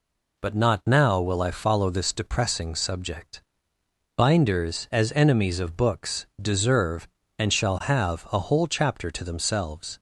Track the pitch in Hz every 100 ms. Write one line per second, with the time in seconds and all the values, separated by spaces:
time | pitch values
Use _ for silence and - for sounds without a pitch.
0 | _ _ _ _ 101 104 117 107 - 139
1 | 139 95 90 90 90 - 113 107 98 92
2 | - - - - 120 - 82 82 - 92
3 | 87 78 - - _ _ _ _ _ _
4 | _ - 123 170 127 92 85 - - 120
5 | 110 147 151 117 95 87 87 82 120 92
6 | - - - - 101 101 110 131 85 85
7 | - _ _ - 107 - 104 92 - 139
8 | 92 85 - 104 - 147 170 - 143 -
9 | 87 - 87 85 - 107 82 78 - -